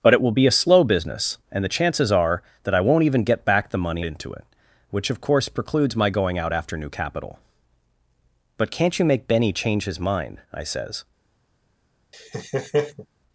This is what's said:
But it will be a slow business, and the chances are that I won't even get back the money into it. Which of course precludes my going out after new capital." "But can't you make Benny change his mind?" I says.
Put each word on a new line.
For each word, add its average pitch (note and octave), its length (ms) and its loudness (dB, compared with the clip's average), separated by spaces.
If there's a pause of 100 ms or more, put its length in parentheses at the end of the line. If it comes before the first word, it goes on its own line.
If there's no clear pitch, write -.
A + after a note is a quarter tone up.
But A#2 100 8
it B2 80 4
will B2 100 2
be C3 160 4
a A#2 40 6
slow F3+ 320 4
business, E2 540 -2 (140)
and G2 120 -2
the F#2+ 60 -2
chances D#3 420 0
are F2 300 2 (220)
that G2 100 -2
I F#2 80 4
won't D3+ 220 4
even C3 200 2
get A#2 220 0
back G2+ 240 2
the - 80 -4
money E2+ 280 -4
into D2 280 -8
it. - 120 -14 (460)
Which G2+ 200 -4
of A#2+ 100 -4
course C#3+ 280 2
precludes C3+ 480 -2
my G#2 140 2
going F#2 280 0
out E2 140 -2
after E2 240 -4
new D2+ 140 -8
capital." - 500 -8 (1160)
"But A2 120 0
can't F3 280 -2
you F3+ 80 2
make C3+ 220 0
Benny A2+ 260 2
change G#2 320 -2
his F#2 120 -6
mind?" F2 440 -4 (100)
I D2+ 120 -10
says. - 420 -10 (2250)